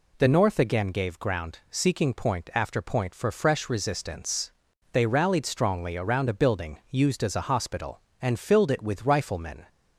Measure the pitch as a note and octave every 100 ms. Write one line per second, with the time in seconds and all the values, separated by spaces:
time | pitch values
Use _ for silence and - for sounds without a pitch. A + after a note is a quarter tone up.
0 | _ - C3 D#3 G#3 - A#2 A#2 G2 F#2+
1 | F#2 - G#2 F2+ E2 - _ - F#3 E3+
2 | D3 - B2 F2+ - A#2 G#2+ A2+ - B2
3 | F#2 - A#2 - D#3+ D3+ - A2+ G#2 F2+
4 | - E2 - - - _ _ _ _ B2+
5 | A#2 C3 F3+ F3+ - - A2 F#2 F2 F2
6 | F#2 B2+ C3 G2+ C#3 G2 D#2+ - _ C3
7 | C#3+ - G#2+ - - B2+ - F2 D2+ A#1+
8 | _ _ B2+ A#2+ - G#3 F3 B2+ G#2+ G2
9 | A#2 C#3+ - F#2 D#2+ D2 - _ _